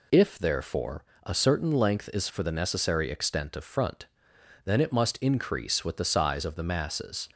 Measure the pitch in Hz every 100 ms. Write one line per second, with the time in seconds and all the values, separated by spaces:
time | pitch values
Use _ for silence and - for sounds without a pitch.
0 | _ 165 202 - 82 69 - 69 60 80
1 | _ _ - - 131 147 165 147 107 104
2 | - 104 - - 82 80 90 92 - 82
3 | 76 - - 80 73 - - - 113 -
4 | - _ _ _ - - - 110 156 120
5 | 117 - 131 131 - 71 55 - 85 -
6 | 92 95 76 69 82 80 82 87 76 -
7 | - - -